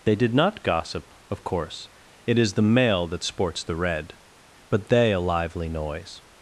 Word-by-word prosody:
They 110 Hz, -, +4 dB
did 120 Hz, 0 st, +1 dB
not 160 Hz, +10 st, +3 dB
gossip, 80 Hz, -, -3 dB, 0.2 s
of -, -, -8 dB
course -, -, -6 dB, 0.4 s
(it 120 Hz, 0 st, +2 dB
is 110 Hz, -4 st, +3 dB
the 110 Hz, -, +1 dB
male 110 Hz, -5 st, +4 dB
that -, -, -7 dB
sports -, -, -3 dB
the 85 Hz, -, -5 dB
red), 85 Hz, -3 st, -3 dB, 0.5 s
but 110 Hz, +2 st, -1 dB
they 120 Hz, -3 st, +6 dB
a 95 Hz, -, +1 dB
lively 85 Hz, -1 st, -2 dB
noise. 75 Hz, -2 st, -8 dB
100 Hz, 180 wpm, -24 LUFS, 85-115 Hz, 0.5 s, they